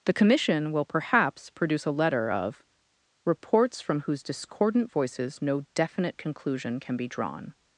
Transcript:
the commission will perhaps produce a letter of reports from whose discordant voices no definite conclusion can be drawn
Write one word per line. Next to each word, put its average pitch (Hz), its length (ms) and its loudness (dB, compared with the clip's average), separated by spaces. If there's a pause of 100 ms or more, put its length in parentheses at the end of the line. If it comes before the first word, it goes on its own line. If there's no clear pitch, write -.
the 185 80 2
commission 180 580 4
will 147 140 0
perhaps - 640 0
produce 151 340 -2
a 156 60 0
letter 143 400 2
of 98 320 -2 (600)
reports 220 580 2
from 147 200 -2
whose 147 240 -4
discordant 220 680 -2
voices 131 520 -4
no 143 240 -2 (100)
definite 165 420 -2
conclusion 131 640 -6
can 127 160 -6
be 123 140 -6
drawn - 440 -8 (240)